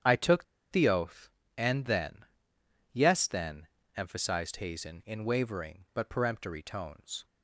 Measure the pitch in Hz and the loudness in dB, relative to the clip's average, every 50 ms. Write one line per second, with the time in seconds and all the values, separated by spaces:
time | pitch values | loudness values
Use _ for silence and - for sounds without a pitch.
0 | _ 127 123 - - - 175 175 - _ _ _ _ _ - 190 151 113 95 90 | _ 4 4 4 6 4 4 4 4 _ _ _ _ _ 2 4 4 6 4 2
1 | 85 - - - - _ _ _ _ _ _ - 117 123 127 139 131 117 110 90 | 0 -4 -10 -20 -20 _ _ _ _ _ _ -2 0 0 0 0 0 0 0 0
2 | 78 71 - - - _ _ _ _ _ _ _ _ _ _ _ _ _ _ 120 | 0 -4 -10 -16 -20 _ _ _ _ _ _ _ _ _ _ _ _ _ _ 4
3 | 139 165 185 - - - - 92 85 80 76 73 78 _ _ _ _ _ _ - | 6 6 6 4 0 0 0 -2 -4 -4 -6 -10 -16 _ _ _ _ _ _ -8
4 | 95 - - 98 - - 92 85 85 - - - 101 87 85 82 - 80 82 85 | -8 -6 -4 -4 -2 -2 -2 -2 -2 -4 -8 -8 -6 -6 -6 -8 -10 -12 -12 -14
5 | - 104 107 110 107 113 120 127 127 113 104 90 80 78 80 - - _ _ 117 | -10 -10 -8 -6 -2 -2 0 0 0 -2 -4 -6 -6 -8 -12 -18 -20 _ _ -6
6 | 110 _ - 127 123 120 117 - - 92 82 78 - - - 101 87 76 76 73 | -6 _ -2 0 0 0 -2 -4 -8 -8 -8 -8 -10 -8 -8 -8 -8 -8 -12 -16
7 | _ - - - - _ _ _ | _ -12 -12 -12 -12 _ _ _